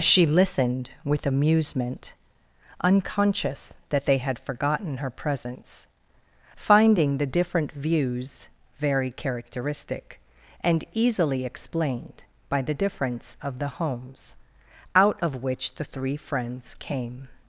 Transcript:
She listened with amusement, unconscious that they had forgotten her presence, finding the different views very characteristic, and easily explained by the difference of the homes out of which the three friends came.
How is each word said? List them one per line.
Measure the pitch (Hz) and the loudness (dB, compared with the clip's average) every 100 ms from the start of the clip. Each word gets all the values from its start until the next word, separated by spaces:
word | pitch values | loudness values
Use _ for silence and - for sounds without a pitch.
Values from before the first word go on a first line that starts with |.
She | - - | 4 4
listened | 160 160 190 - 123 127 123 - | 6 4 4 2 0 0 -6 -8
with | 143 147 143 | -2 0 0
amusement, | 135 147 160 156 131 123 131 - - _ _ _ _ - - | 2 4 2 2 -2 -4 -6 -14 -18 _ _ _ _ -20 -2
unconscious | 180 196 - - 202 196 131 143 - - _ | 4 4 2 0 0 2 -2 -4 -8 -12 _
that | 143 - | -2 2
they | 135 | 2
had | 135 127 | 0 -4
forgotten | - 123 143 151 190 127 | -6 -2 -2 -2 -4 -6
her | 135 | -6
presence, | - 151 139 123 127 - - - _ _ _ _ _ _ | -4 -4 -4 -6 -10 -10 -12 -12 _ _ _ _ _ _
finding | - - 208 220 202 147 139 | -16 6 8 8 6 4 2
the | |
different | 143 170 175 170 147 | 0 0 2 0 -2
views | 143 147 160 131 123 131 - - _ _ - | -4 0 2 0 -2 -6 -12 -20 _ _ -4
very | 147 135 131 | 0 0 -2
characteristic, | - 139 120 - 127 135 147 - - _ - _ _ - - | -4 -4 -4 -6 -6 -4 -4 -4 -8 _ -20 _ _ -20 -4
and | 175 165 - | 0 0 0
easily | 220 240 220 156 131 | 0 0 2 0 0
explained | 127 - - 165 151 120 - - - _ _ | -4 -8 -6 -2 -2 -2 -8 -18 -20 _ _
by | 139 | -2
the | 131 | -2
difference | 143 196 - 131 120 - - | -2 -2 -2 -4 -4 -8 -8
of | 143 127 | -8 -6
the | 143 | -8
homes | - 160 120 127 135 - - - _ _ - - | -4 -4 -4 -10 -16 -18 -18 -20 _ _ -20 0
out | 185 208 - | 4 4 2
of | 165 135 | -4 -2
which | 131 127 - | -4 -4 -6
the | - | -6
three | 147 135 131 143 | -8 -4 -4 -4
friends | - 135 120 127 - | -4 -4 -4 -8 -10
came. | - - 139 120 123 135 - | -14 -6 -4 -4 -10 -16 -20